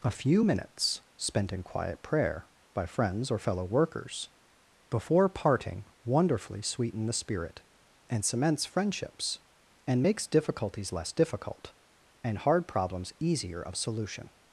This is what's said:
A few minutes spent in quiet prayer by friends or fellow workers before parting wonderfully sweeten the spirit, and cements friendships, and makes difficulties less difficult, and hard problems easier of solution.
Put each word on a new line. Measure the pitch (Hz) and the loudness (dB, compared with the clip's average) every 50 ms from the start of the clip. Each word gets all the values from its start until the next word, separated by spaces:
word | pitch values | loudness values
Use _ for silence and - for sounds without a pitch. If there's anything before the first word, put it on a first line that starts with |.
| - | 0
A | 127 | -2
few | - - - 127 165 208 | -2 0 2 4 6 6
minutes | 240 202 120 90 - - _ - - - - - - _ _ | 6 4 2 0 -2 -6 _ -2 -2 -2 -2 -4 -10 _ _
spent | - - - - 110 98 92 | -8 -8 -2 0 0 0 0
in | 98 92 90 | -4 -6 -8
quiet | - - 87 87 87 85 - - | -6 -4 -4 -4 -4 -4 -8 -4
prayer | - 151 156 120 80 78 78 - _ _ _ _ _ _ | 0 2 2 2 2 -2 -4 -10 _ _ _ _ _ _
by | - 90 | -4 -4
friends | 87 - - 117 95 92 107 127 - | -2 0 0 0 0 0 -2 -2 -2
or | - | -2
fellow | 85 - 117 95 90 92 | -2 0 -2 -2 -2 -2
workers | 87 107 135 160 160 - - - - - - - - _ _ _ _ _ _ _ _ _ _ _ _ | 0 2 2 2 2 0 -10 -10 -8 -10 -12 -12 -12 _ _ _ _ _ _ _ _ _ _ _ _
before | - 113 - - 156 180 196 | -2 -2 0 4 6 6 6
parting | 185 - - - 156 131 110 - - 90 101 101 - _ _ _ | 4 2 2 4 4 4 4 2 -6 -8 -10 -12 -14 _ _ _
wonderfully | 117 123 151 180 175 123 104 - - - 101 | 2 4 4 6 4 2 0 -2 -8 -10 -6
sweeten | 107 - - - 120 113 - 110 110 | -6 -6 -2 -2 -2 -2 -2 -2 -2
the | 113 120 | -2 -2
spirit, | - - - 110 90 85 - - - - _ _ _ _ _ _ _ _ _ | -4 -4 -4 -4 -2 -4 -6 -10 -16 -20 _ _ _ _ _ _ _ _ _
and | 120 107 | -4 -2
cements | 101 - - 117 139 160 156 147 - | -2 0 0 2 2 2 2 0 -4
friendships, | - - 180 196 208 185 - - - - - - - - - _ _ _ _ _ _ _ _ _ | -2 -2 0 0 0 -2 -4 -8 -10 -10 -8 -8 -8 -8 -8 _ _ _ _ _ _ _ _ _
and | - 127 123 | 0 2 4
makes | 131 185 214 - - | 4 2 2 0 -2
difficulties | - - 156 151 - - - 113 98 - 104 98 - | 2 2 2 2 2 -4 -2 -4 -4 -4 -6 -8 -4
less | 95 85 82 - | -4 -4 -6 -4
difficult, | - - 160 - - - - - - - - - - _ _ _ _ _ _ _ _ _ - | 2 2 2 2 2 -6 -6 -10 -10 -12 -14 -20 -20 _ _ _ _ _ _ _ _ _ -4
and | 117 107 95 | -2 -2 2
hard | - 139 160 175 170 | 4 4 4 4 2
problems | - - 101 92 90 92 90 90 - - _ | 0 -2 -2 0 0 -4 -6 -8 -8 -6 _
easier | 156 170 170 127 - 90 82 87 | 0 0 0 0 -2 -6 -8 -8
of | - - 95 | -8 -8 -8
solution. | - - 123 110 113 107 98 - - - - _ _ _ _ | -6 -4 -4 -4 -4 -4 -6 -8 -12 -14 -16 _ _ _ _